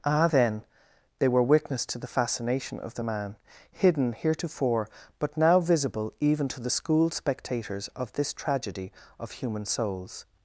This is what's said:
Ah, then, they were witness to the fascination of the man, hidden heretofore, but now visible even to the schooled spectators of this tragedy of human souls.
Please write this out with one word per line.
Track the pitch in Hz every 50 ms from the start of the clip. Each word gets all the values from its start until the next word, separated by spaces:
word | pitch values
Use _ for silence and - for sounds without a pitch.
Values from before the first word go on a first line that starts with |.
| -
Ah, | 147 151 151 160
then, | 165 147 135 123 113 107 110 - _ _ _ _ _ _ _ _ _ _ _
they | 135
were | 131 123 127 123
witness | 123 151 156 - - 135 120 -
to | - - 120
the | 123
fascination | - - 127 120 120 - - 117 120 127 135 - - 120 -
of | - 107 -
the | 123
man, | 117 113 110 104 104 101 101 _ _ _ - - - _
hidden | _ - - 185 160 156 131 120 117
heretofore, | - - 156 160 - - 156 - - 143 123 117 113 107 - - - - - _ _
but | 156 147 -
now | 156 156 160 180 185
visible | 175 165 170 151 139 127 - 110 107 110 - _
even | 147 147 151 151 143 131
to | - 135
the | 117
schooled | 120 - - - - 156 156 165 165 -
spectators | - _ 147 131 - - - 123 120 110 - 98 101 101 - _
of | - 127 113 -
this | 143 147 - -
tragedy | - - - 139 131 - 104 90 98 92 95 _ - - - -
of | - 113 -
human | - - 139 120 107 107 104
souls. | - - - 117 104 95 92 90 95 - - - _ _ _